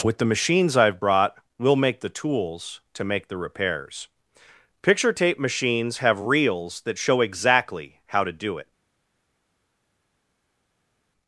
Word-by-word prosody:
With 110 0 0
the 115 -2 +1
machines 170 - +2
I've 105 -7 +4
brought, 95 -1 +2 0.2
we'll 135 +4 +3
make 135 -2 +1
the - - -7
tools 90 - -6
to - - -7
make 100 -3 -4
the 95 - -9
repairs. 90 - -6 0.7
Picture 205 +5 +4
tape 175 -6 +1
machines 120 -3 -1
have 110 -3 +3
reels 100 - 0
that - - -6
show 125 - +2
exactly 95 - +1
how 100 -1 0
to 90 -2 -6
do 80 - -7
it." - - -13
115 Hz, 135 wpm, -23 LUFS, 95-135 Hz, 0.7 s, I've